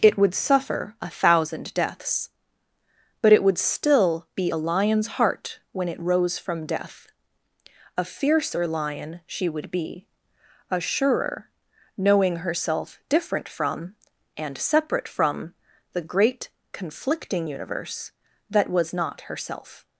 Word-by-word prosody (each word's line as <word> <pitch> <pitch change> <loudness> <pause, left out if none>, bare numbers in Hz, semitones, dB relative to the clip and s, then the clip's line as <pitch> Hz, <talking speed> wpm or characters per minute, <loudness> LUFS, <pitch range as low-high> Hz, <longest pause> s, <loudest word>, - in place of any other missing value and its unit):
It 215 -1 +8
would 200 -2 +5
suffer 270 -3 +1
a 175 - -7
thousand 165 -1 +3
deaths, - - -1 0.9
but 215 - +7
it 215 - +10
would 195 -2 +4
still 185 - +3
be 185 -2 -1
a 165 - 0
lion's 200 +7 +1
heart - - +1
when 185 -2 -2
it 170 - -5
rose 180 0 +1
from 165 -4 -5
death, - - -6 0.9
a 180 - +1
fiercer 280 - +1
lion 155 +1 -5
she 180 - -2
would 155 -2 -6
be, 180 +2 -5 0.6
a 180 -1 +1
surer, 275 - 0 0.5
knowing 195 -2 +4
herself 170 -1 -3
different 335 +4 0
from 175 +4 -4 0.4
and 150 -3 -6
separate 310 - +1
from - - -1 0.4
the 175 - -1
great, 210 +10 +2 0.2
conflicting 185 - -3
universe 145 -3 -6 0.4
that 205 -1 +3
was 170 -2 +1
not 175 -2 -3
herself. - - -9
180 Hz, 125 wpm, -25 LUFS, 165-215 Hz, 0.9 s, it